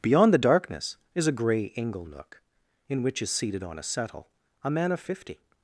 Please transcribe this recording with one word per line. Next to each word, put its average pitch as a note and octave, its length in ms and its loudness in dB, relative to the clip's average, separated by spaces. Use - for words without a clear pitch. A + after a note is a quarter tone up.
Beyond F3 320 6
the D#3 60 6
darkness B2+ 580 2
is D#3+ 140 0
a D#3 40 2
grey A2+ 440 0
ingle G#2 300 -6
nook, C#2+ 340 -18
in C3+ 140 -4
which C3 180 -2
is A2 100 -6
seated G2 320 -4
on E2 160 -10
a D#2 40 -12
settle - 460 -8
a C#3 60 -2
man E3+ 220 0
of E3 80 -4
fifty. - 400 -10